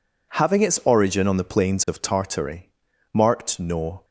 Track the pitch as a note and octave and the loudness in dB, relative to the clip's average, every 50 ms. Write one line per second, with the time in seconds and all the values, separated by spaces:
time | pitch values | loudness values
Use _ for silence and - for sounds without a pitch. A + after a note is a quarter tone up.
0 | _ _ _ _ _ _ - - D3+ D#3+ F#3+ G3+ G#3 F2 - - - B2+ A#2+ A2 | _ _ _ _ _ _ -2 0 2 2 2 2 2 0 -2 0 2 4 4 4
1 | G2+ F#2+ F#2 G2+ F#2+ G2+ F#2+ F#2 F2 - - G#2+ F#2+ F#2 F#2+ F#2 - - D#2+ - | 4 2 2 2 2 2 2 0 -2 0 0 0 0 0 0 -2 -4 -6 -6 -8
2 | - - G2+ F#2+ F#2+ - - - D2 C#2 D2+ F2+ - _ _ _ _ _ _ _ | -6 -4 -4 -4 -4 -4 -6 -6 -6 -6 -8 -12 -16 _ _ _ _ _ _ _
3 | _ _ - G#2+ A2 A2+ A#2+ - - - - - F2+ E2+ F2 E2 D#2+ D#2+ F2+ F#2+ | _ _ 2 2 4 4 2 0 -4 -10 -8 -8 -6 -4 -4 -4 -4 -6 -8 -12
4 | _ _ | _ _